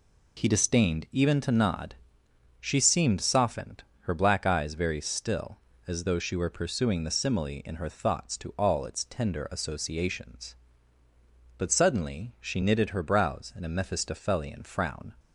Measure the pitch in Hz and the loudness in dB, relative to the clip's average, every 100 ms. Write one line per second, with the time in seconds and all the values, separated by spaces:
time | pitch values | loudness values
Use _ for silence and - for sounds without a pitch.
0 | _ _ _ - 110 104 - 123 98 80 | _ _ _ -2 2 2 4 4 4 2
1 | - 127 139 143 135 113 104 - - - | -2 2 4 4 2 2 2 0 -10 -14
2 | - _ _ _ _ _ - 139 - 175 | -20 _ _ _ _ _ -2 2 4 4
3 | 156 95 - 131 120 - - - - _ | 4 2 2 2 2 -2 -12 -16 -20 _
4 | - 85 98 98 95 87 76 78 85 76 | -6 2 4 4 2 2 0 -2 0 0
5 | - - - 95 - - _ _ - 85 | -4 -6 -2 -4 -4 -14 _ _ -6 -4
6 | 87 87 - 92 85 - 107 - 123 90 | 0 -2 -2 -2 -2 -4 -6 0 0 0
7 | 78 - 139 107 71 71 - 80 78 - | -2 -2 0 0 -2 -6 -10 -6 -8 -2
8 | 113 87 - - - - 101 78 58 - | -2 -2 -4 -10 -10 0 2 2 -2 -8
9 | - - 113 78 69 - - 76 - 80 | -10 -4 -2 -2 -6 -6 -6 -6 -4 -2
10 | 90 - - - - - _ _ _ _ | -2 -4 -12 -16 -18 -18 _ _ _ _
11 | _ _ _ _ - - 92 - 180 120 | _ _ _ _ -20 -6 0 4 4 2
12 | 73 71 120 - - 95 95 110 101 95 | -4 -6 -10 -12 -6 0 4 4 2 0
13 | 80 101 85 - - - 82 85 95 87 | 2 4 4 -2 -14 -10 -4 -2 -2 -4
14 | - - - 90 71 80 78 - 87 - | -4 -4 0 0 -2 -12 -8 -4 -4 -4
15 | 101 - _ | -14 -18 _